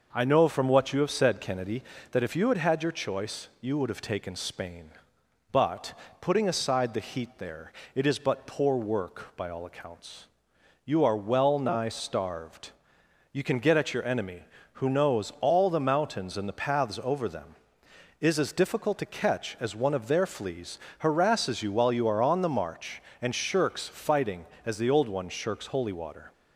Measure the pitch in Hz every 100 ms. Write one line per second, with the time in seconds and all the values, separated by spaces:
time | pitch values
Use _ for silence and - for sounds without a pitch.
0 | _ 120 127 151 165 - 131 135 131 143
1 | 143 - 131 98 - 92 92 117 - -
2 | - 127 120 156 233 208 165 160 165 160
3 | - 95 107 - - _ 127 147 127 98
4 | - 101 95 90 - - 92 87 80 -
5 | _ _ _ _ _ 135 98 92 - -
6 | - - - 196 202 - - 131 123 110
7 | - 131 120 - 90 80 82 - - 127
8 | 143 131 135 127 - - 139 131 104 107
9 | 87 - - - 90 85 87 - 85 85
10 | - - - _ _ _ _ _ - 160
11 | 135 107 101 127 139 143 123 117 113 -
12 | - 110 92 85 82 - - _ _ _
13 | _ _ _ 139 135 127 147 156 143 127
14 | 120 127 95 90 - - - - 135 135
15 | 147 117 101 - 135 175 190 165 131 139
16 | 147 - 92 101 101 - - 143 123 98
17 | 127 143 110 80 76 80 _ _ _ -
18 | - _ 160 151 143 - 185 220 214 196
19 | 151 - 208 98 - - 117 107 135 143
20 | 110 160 190 - 98 87 87 - - -
21 | 160 151 196 226 - 110 107 104 120 120
22 | 113 104 127 180 180 123 85 82 - -
23 | - - 123 - - 190 143 - - -
24 | - 147 117 87 82 - 117 104 120 147
25 | 123 95 90 - 113 101 - 135 117 87
26 | 80 - - _ _